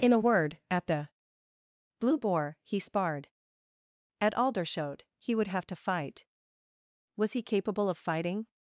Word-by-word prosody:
In 245 -1 +8
a 230 - +7
word, 190 -9 +4
at 180 -1 +1
the 150 -4 0 0.9
"Blue 260 +7 +4
Boar" 160 - 0
he 205 - -2
sparred. 170 -8 -1 0.9
At 210 +1 +5
Aldershot 175 - 0
he 235 - -1
would 215 -3 +2
have 185 -2 -2
to 185 - -6
fight. 175 -6 -3 0.9
Was 215 0 +2
he 245 - -1
capable 205 -1 +1
of 180 - -1
fighting? 175 +7 -2
190 Hz, 145 wpm, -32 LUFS, 165-215 Hz, 0.9 s, In